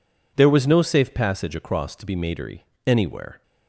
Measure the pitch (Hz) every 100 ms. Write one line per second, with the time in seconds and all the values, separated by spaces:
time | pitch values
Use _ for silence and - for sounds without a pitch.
0 | _ _ _ - 143 147 131 165 160 151
1 | 127 - 107 95 85 78 - 87 71 -
2 | - 92 85 76 58 50 _ _ - 120
3 | 87 50 50 - _ _